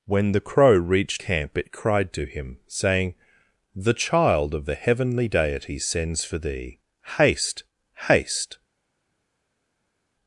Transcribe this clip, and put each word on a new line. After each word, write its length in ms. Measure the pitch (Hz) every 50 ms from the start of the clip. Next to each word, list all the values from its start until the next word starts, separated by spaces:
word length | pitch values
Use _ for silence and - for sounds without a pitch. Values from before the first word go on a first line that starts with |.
| _
When 260 | - 101 101 104 101
the 100 | 98 104
crow 320 | - - - 147 139 131 110
reached 480 | 92 87 85 95 95 101 - -
camp 420 | - - - 92 78 73 73 _
it 140 | 90 - -
cried 420 | - - - 117 104 101 98 85 -
to 120 | - 73
him, 340 | 69 - 90 67 65 62 - _
saying: 480 | _ - - - 98 92 92 92 90 87 _ _ _ _ _ _ _ _ _ _ _ _
"The 180 | 98 95 117 113
child 600 | - - - - 170 165 127 92 76 73 76 78
of 120 | 78 71
the 100 | 73 73
heavenly 520 | - - 120 120 120 131 127 123 120 123
deity 520 | 107 - 85 78 76 71 67 - - 76 64
sends 440 | - - - 85 82 82 82 - -
for 140 | - 92
thee. 420 | 80 80 76 67 64 64 62 - _ _ _ _ _ _ - -
Haste! 460 | - 156 127 80 - - - - - - _ _ _ _ _ _ - -
haste!" 500 | - 131 82 - - - - - _ - _ _ _ _ _ _ _ _ _ _ _ _ _ _ _ _ _ _ _ _ _ _ _ _ _ _ _ _ _ _ _ _ _ _